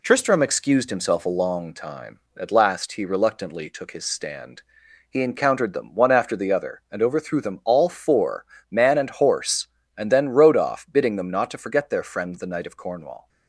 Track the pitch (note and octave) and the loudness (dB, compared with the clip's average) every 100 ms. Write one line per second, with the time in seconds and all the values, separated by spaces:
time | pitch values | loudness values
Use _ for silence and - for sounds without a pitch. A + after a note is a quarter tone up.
0 | - C4 - F#3 C#3 - - C3+ B2 F#2+ | 4 2 4 2 2 0 2 0 0 -6
1 | - E2+ F2+ F2+ F2+ F2 E2+ D#2+ D#2+ C#2 | -2 0 0 -2 -2 -2 -8 -12 -14 -14
2 | A1+ A1 _ - - A2 G#2 F#2 - - | -16 -20 _ -14 0 4 4 0 -8 -8
3 | F#2 F#2+ A2 - F2+ E2 D#2+ - F2 E2 | -4 0 0 -2 -12 -10 -12 -12 -14 -10
4 | - - D#2 C#2+ B1 A#1+ _ _ _ - | -10 -8 -8 -12 -16 -20 _ _ _ -20
5 | _ C3+ B2+ A#2+ C#3+ C3 A2+ F2 A1+ F2+ | _ -4 -4 0 0 2 -2 -4 -8 2
6 | B2 B2+ - G2+ F#2+ F#2+ - - _ G#2 | 4 4 2 -4 0 0 -2 -14 _ -2
7 | A#2 D3+ D3 D3+ G#2 F#2 - B2+ F3 - | 0 0 -2 -4 -4 -6 2 4 2 0
8 | - B2+ D#2 G1+ _ - _ G#2+ B2+ D3 | 2 2 2 -4 _ -20 _ 2 4 2
9 | C3+ - C#3 E2+ - - - _ _ - | -2 2 2 2 -2 -6 -6 _ _ -10
10 | G#2+ C3 C#3+ B2 D#3 B2 C#2+ A1 - C#3 | 0 2 2 6 8 6 0 -6 0 0
11 | B2+ G2+ F2+ F#2 A#2+ - A#2+ C#3+ C#3+ G2 | 2 -2 -4 -4 -4 -8 -2 -2 0 -4
12 | - G2 F2+ F2+ F#2+ F2 E2 - F#2 F2+ | -4 -8 -8 -10 -8 -8 -10 -12 -10 -10
13 | C#2+ A#1 _ _ | -12 -18 _ _